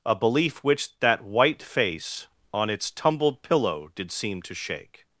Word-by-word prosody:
"A 110 - +3
belief 140 +7 +1
which 145 0 +1
that 115 0 +4
white 120 +9 +3
face 80 -3 -2 0.3
on 105 +1 0
its 105 - -2
tumbled 150 -4 +1
pillow 75 +1 0
did 95 -4 -8
seem 100 -4 -4
to - - -11
shake?" - - -8
115 Hz, 160 wpm, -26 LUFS, 100-145 Hz, 0.3 s, that